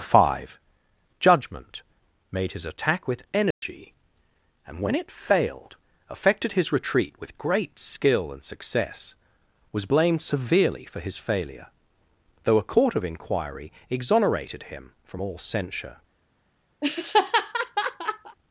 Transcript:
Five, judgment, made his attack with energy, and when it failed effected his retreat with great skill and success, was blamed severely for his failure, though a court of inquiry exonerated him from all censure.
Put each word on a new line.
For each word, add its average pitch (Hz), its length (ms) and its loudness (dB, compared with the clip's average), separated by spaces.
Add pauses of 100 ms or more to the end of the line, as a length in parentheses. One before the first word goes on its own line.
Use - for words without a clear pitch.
Five, 69 580 4 (600)
judgment, 131 640 2 (480)
made 95 220 -2
his 85 120 -8
attack 151 420 -4
with 123 160 -4 (100)
energy, - 600 -4 (720)
and - 140 -12
when 147 160 0
it 359 160 -6
failed 101 640 0 (340)
effected - 440 0
his 175 180 0
retreat 120 480 0
with - 180 -16
great 180 420 -2
skill 101 540 2
and 69 120 -12
success, - 720 -4 (580)
was 101 120 -2
blamed 160 360 2
severely 135 640 0
for - 140 -12
his 95 180 -6
failure, 76 500 -4 (760)
though 113 140 6
a 101 60 4
court 254 320 2
of 98 80 0
inquiry 78 680 -6 (180)
exonerated 127 760 0
him 67 280 -14 (120)
from - 180 -12
all 95 180 -6
censure. - 600 -6 (2500)